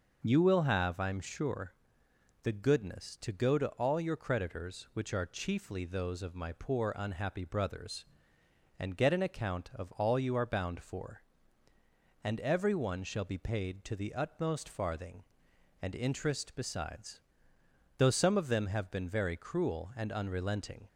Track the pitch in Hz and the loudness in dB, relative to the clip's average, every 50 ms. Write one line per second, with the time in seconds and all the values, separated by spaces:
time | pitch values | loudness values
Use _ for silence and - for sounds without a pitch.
0 | _ _ _ _ - 113 123 156 175 185 190 180 160 139 110 92 90 90 87 - | _ _ _ _ 2 6 6 8 8 8 6 6 6 4 4 4 4 2 0 0
1 | 95 95 95 95 92 - - - 156 135 104 101 95 92 _ _ _ _ _ _ | -2 -2 -2 -2 -4 -8 -6 -4 -2 -2 -2 -4 -6 -10 _ _ _ _ _ _
2 | _ _ _ _ _ _ _ _ - 120 107 101 101 131 143 147 104 87 - - | _ _ _ _ _ _ _ _ -4 -4 -4 2 4 4 4 4 4 -4 -8 -8
3 | - - - _ - - 98 - 120 127 143 151 143 107 - - 120 131 147 170 | -12 -14 -14 _ -6 -6 -2 2 4 4 4 4 2 0 0 0 2 2 2 2
4 | 165 165 160 - - - 127 110 92 85 - 85 82 90 92 - - - _ 110 | 0 -2 -4 -4 0 0 0 2 0 -2 -4 -6 -8 -8 -8 -12 -16 -6 _ -4
5 | 107 - - 98 90 - - - - - 196 196 - - 107 92 90 85 92 95 | -2 0 0 -2 -2 -2 -6 -6 -2 -2 -2 -2 -4 -6 -4 -4 -4 -2 -2 -2
6 | 90 90 90 87 98 85 87 90 85 82 82 _ - - 135 120 113 107 - - | -2 -2 -2 -4 -6 -8 -6 -6 -6 -6 -6 _ -4 -2 0 0 0 0 -2 -2
7 | 101 101 95 82 104 95 - 101 92 - - 104 98 90 - - 87 - - - | -4 -4 -4 -4 -4 -4 -4 -6 -6 -2 0 0 0 0 -2 -8 -10 -10 -10 -12
8 | - - - _ _ _ _ _ _ _ _ _ _ _ _ - 92 95 92 - | -12 -16 -20 _ _ _ _ _ _ _ _ _ _ _ _ -6 -6 -6 0 4
9 | 123 143 170 185 190 185 - - 117 98 90 90 87 - - - 92 90 - - | 4 4 4 4 0 -2 -2 -4 -2 -2 -2 -2 -6 -8 -8 -8 -8 -8 -4 0
10 | 107 110 123 131 131 127 123 120 120 117 - 101 90 87 87 82 - - - 92 | 2 2 4 2 2 0 0 0 0 0 0 -2 0 -2 -4 -6 -8 -10 -10 -10
11 | 92 - 110 - _ _ _ _ _ _ _ _ _ _ _ _ _ _ _ _ | -10 -10 -14 -18 _ _ _ _ _ _ _ _ _ _ _ _ _ _ _ _
12 | _ _ _ _ - 110 110 - 98 131 165 180 190 208 208 175 123 98 90 92 | _ _ _ _ -4 -2 -2 0 2 2 2 2 2 2 2 2 0 0 -2 -2
13 | 95 - - 110 95 - 98 90 _ - 113 107 95 92 92 98 - - 113 95 | -4 -4 -2 -4 -2 -2 -4 -6 _ -2 -2 -2 -2 -4 -6 -8 -8 -8 -4 -4
14 | 101 104 - 117 151 - - - 160 160 160 143 - - - - 101 85 82 80 | -4 -4 -2 -4 -4 -4 -4 -2 -2 0 0 -2 -6 -10 -4 -2 -2 -2 -2 -4
15 | 90 87 87 92 - _ _ _ _ _ _ _ _ _ _ _ - 92 92 - | -6 -12 -12 -16 -18 _ _ _ _ _ _ _ _ _ _ _ -6 -4 -2 0
16 | 120 135 139 - - 151 139 - - - - - 127 - - 95 78 - - - | 0 0 0 0 0 0 0 0 -6 -8 -8 -8 -8 -4 -4 -4 -4 -4 -6 -10
17 | - - - - _ _ _ _ _ - _ _ _ _ _ _ _ _ _ - | -14 -16 -18 -18 _ _ _ _ _ -20 _ _ _ _ _ _ _ _ _ 6
18 | 131 131 - - - 185 208 208 165 131 117 107 104 92 101 110 98 92 - 98 | 6 6 6 6 4 6 6 4 4 4 2 2 2 2 0 0 -2 -2 -4 -4
19 | 90 87 95 110 101 87 85 - - - - 175 180 123 82 80 82 92 123 120 | -2 0 0 2 2 2 0 -2 -6 -4 0 0 2 2 0 -2 -6 -8 -6 -6
20 | 110 107 98 107 101 95 90 90 90 98 104 104 - - - - 101 - _ | -4 -2 -2 -2 -2 0 -2 0 0 0 -2 -2 -4 -8 -12 -14 -16 -20 _